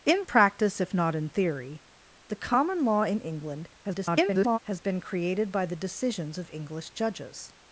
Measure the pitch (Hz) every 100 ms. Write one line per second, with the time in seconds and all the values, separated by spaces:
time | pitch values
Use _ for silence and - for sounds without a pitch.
0 | - 381 392 240 202 - 208 - 185 185
1 | 165 156 156 - 180 143 127 151 - -
2 | - - - 208 - 247 320 370 254 208
3 | 208 208 160 160 151 143 165 - 202 185
4 | 190 170 330 190 220 226 - 185 196 185
5 | - 185 175 185 214 196 180 170 190 -
6 | 254 214 151 156 175 156 147 156 - -
7 | 226 - - - - - -